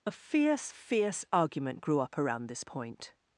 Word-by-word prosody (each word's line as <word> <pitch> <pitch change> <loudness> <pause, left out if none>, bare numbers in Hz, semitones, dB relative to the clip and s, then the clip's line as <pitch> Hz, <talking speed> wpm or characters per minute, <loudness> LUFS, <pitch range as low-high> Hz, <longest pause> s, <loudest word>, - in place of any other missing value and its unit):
A 210 - -3
fierce 300 +3 +2
fierce 210 -5 0
argument 150 -7 +1
grew 150 -2 +2
up 130 +2 -3
around 120 -5 0
this 120 +1 -7
point. 115 -3 -10
150 Hz, 160 wpm, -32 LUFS, 130-210 Hz, -, fierce